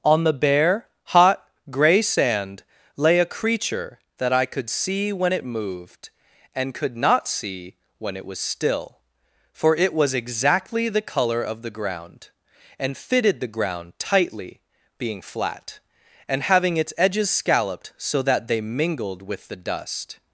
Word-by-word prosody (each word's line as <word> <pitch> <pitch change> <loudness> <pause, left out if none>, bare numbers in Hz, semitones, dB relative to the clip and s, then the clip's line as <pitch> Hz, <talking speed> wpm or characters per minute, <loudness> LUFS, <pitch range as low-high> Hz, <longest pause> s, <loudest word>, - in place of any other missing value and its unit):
On 155 +2 +5
the 160 -1 +4
bare, 150 - +3 0.2
hot, 180 +2 +6 0.3
gray 155 +9 +5
sand 100 - 0 0.3
lay 160 +4 +5
a 175 - +5
creature 230 - -3 0.2
that 125 0 0
I 130 0 +3
could 130 -2 -6
see 195 - -1
when 180 -2 0
it 185 - -1
moved 100 -7 -8 0.5
and 130 0 -3
could 120 0 -4
not 135 +5 +3
see 95 -4 -5 0.2
when 95 - -6
it 95 - -11
was 95 -1 -9
still, - - -2 0.5
for 160 0 +3
it 180 +3 +2
was 145 -4 +2
exactly 145 - +1
the 215 -1 0
color 120 - -1
of 110 +1 -6
the 115 - -6
ground, 95 -6 -8 0.5
and 135 0 -3
fitted 235 -6 +2
the 125 - -2
ground 90 -6 -5
tightly, 175 - 0 0.4
being 110 -5 -5
flat, - - -7 0.5
and 135 0 -1
having 180 -2 +4
its 155 - -1
edges 195 +3 +3
scalloped - - +1
so 140 -2 -1
that 130 -3 +1
they 115 -2 0
mingled 115 - -3
with 100 0 -9
the - - -8
dust. 90 - -6
135 Hz, 155 wpm, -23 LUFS, 110-180 Hz, 0.5 s, hot